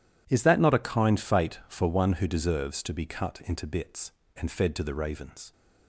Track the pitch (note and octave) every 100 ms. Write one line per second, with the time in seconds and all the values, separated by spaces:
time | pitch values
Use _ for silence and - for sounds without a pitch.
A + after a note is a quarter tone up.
0 | _ _ _ B2+ D#3+ E3+ D#3 C3 - A#2
1 | A2 G#2 - G2 E2+ - - - F2 F2+
2 | F#2+ F2 F2+ E2+ E2 D#2 C#2 - - D#2+
3 | D#2+ - F#2 - - F2 D2+ F2 - -
4 | - _ _ - D#2+ - F2+ D2 D2 C#2+
5 | D2+ D#2 C#2 - - _ _ _